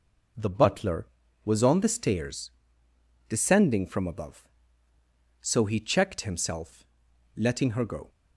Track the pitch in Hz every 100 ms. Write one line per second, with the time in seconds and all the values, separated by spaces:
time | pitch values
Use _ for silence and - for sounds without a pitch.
0 | _ _ _ - 107 92 107 - 101 80
1 | - _ _ _ - 107 123 175 220 -
2 | - 90 69 - - _ _ _ _ _
3 | _ _ _ 110 - 196 185 107 92 107
4 | 90 82 76 - _ _ _ _ _ _
5 | _ _ _ _ - 123 104 110 - 180
6 | 190 - - 87 - 85 85 - _ _
7 | _ _ _ - 113 123 135 110 110 78
8 | - _ _